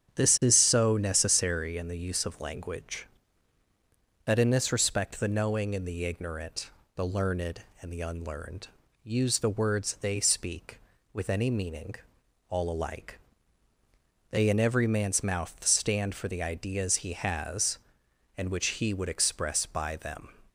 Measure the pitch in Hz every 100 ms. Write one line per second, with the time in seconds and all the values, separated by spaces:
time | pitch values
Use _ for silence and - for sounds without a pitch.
0 | _ - 131 - 127 117 - 120 113 110
1 | 98 95 101 - 90 85 80 85 85 85
2 | 90 92 101 - 76 85 92 82 - -
3 | - _ _ _ _ _ _ _ _ _
4 | _ _ - 110 120 127 - 120 - -
5 | 95 - 104 104 107 107 104 101 90 85
6 | 87 85 87 80 82 - - _ _ -
7 | 92 98 95 90 85 82 - - 87 85
8 | 82 85 82 73 80 85 - - _ _
9 | 113 117 127 - 113 104 110 104 - -
10 | 104 101 - - 90 82 - - _ _
11 | _ 107 - 98 127 113 90 78 87 -
12 | - _ _ _ _ 90 87 82 78 -
13 | - - _ _ _ _ _ _ _ _
14 | _ _ _ 110 107 104 113 123 117 107
15 | 101 - 98 90 80 - - - - 104
16 | 101 - 95 90 85 82 98 98 92 -
17 | 92 85 101 80 76 90 - - _ _
18 | _ _ _ - 92 90 - - 113 95
19 | 87 - - - 78 - - 82 78 80
20 | 76 71 - - -